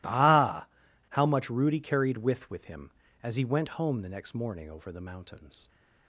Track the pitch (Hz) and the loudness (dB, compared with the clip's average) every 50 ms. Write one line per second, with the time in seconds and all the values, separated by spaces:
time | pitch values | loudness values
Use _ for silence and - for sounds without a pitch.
0 | - 90 113 123 139 151 160 151 131 101 82 78 - _ _ _ _ _ _ _ | -6 -2 2 6 8 8 8 8 6 4 0 -8 -12 _ _ _ _ _ _ _
1 | _ _ - 139 143 151 143 135 - - 117 120 139 151 147 156 143 - 147 139 | _ _ 0 2 4 4 4 0 0 -2 0 2 2 2 2 0 -2 0 0 2
2 | 135 131 123 110 110 127 127 - - _ 95 87 - - 82 73 71 67 _ _ | 2 0 0 0 0 0 0 0 -6 _ -14 -12 -12 -12 -14 -14 -14 -16 _ _
3 | _ _ _ _ - 120 107 131 131 117 135 151 160 - - - 165 156 135 110 | _ _ _ _ -8 -4 -2 -2 0 0 0 0 -2 -2 -4 -4 -2 -2 -2 -2
4 | 95 92 95 98 - - - 117 117 117 98 85 78 78 78 80 - 95 85 90 | -4 -8 -10 -10 -12 -8 -8 -6 -6 -6 -6 -8 -12 -12 -14 -12 -12 -12 -12 -10
5 | 90 92 90 92 87 - 82 73 76 73 - - - - _ _ _ _ _ _ | -12 -12 -12 -14 -14 -16 -20 -20 -12 -8 -8 -8 -8 -10 _ _ _ _ _ _
6 | _ | _